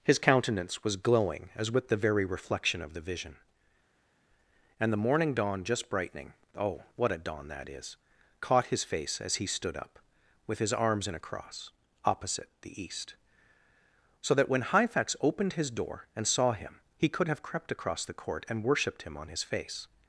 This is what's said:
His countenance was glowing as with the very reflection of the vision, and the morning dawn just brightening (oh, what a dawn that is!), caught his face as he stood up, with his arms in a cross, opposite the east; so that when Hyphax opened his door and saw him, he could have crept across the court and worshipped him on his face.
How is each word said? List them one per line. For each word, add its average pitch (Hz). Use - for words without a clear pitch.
His -
countenance 120
was 107
glowing 95
as 110
with 123
the 110
very 104
reflection 92
of 78
the 82
vision, 82
and 113
the 104
morning 147
dawn 101
just 117
brightening 76
(oh, 98
what 120
a 82
dawn 78
that 69
is!), -
caught 127
his -
face 80
as 95
he 101
stood -
up, -
with 110
his 110
arms 107
in 95
a 80
cross, -
opposite -
the -
east; -
so -
that 135
when 131
Hyphax 185
opened 175
his 151
door -
and 110
saw 127
him, -
he 151
could 175
have 151
crept -
across -
the 90
court -
and 110
worshipped -
him 76
on 76
his -
face. -